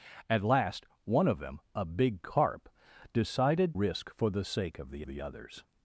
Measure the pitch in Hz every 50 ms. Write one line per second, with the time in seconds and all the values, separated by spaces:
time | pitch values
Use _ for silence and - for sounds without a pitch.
0 | - - - - - - 117 107 95 107 131 135 107 90 - - - _ _ _
1 | _ 98 110 143 190 151 101 69 69 67 67 73 _ _ _ 107 98 80 85 90
2 | 127 131 107 85 - - - 147 151 85 - - _ - _ _ _ - - -
3 | - - - 117 110 - - - 127 139 160 170 185 175 156 95 104 95 - -
4 | - - - - 113 107 92 101 95 - - 110 95 85 - - - 67 - 71
5 | 73 69 69 71 73 71 - - 55 - - - _ _ _ _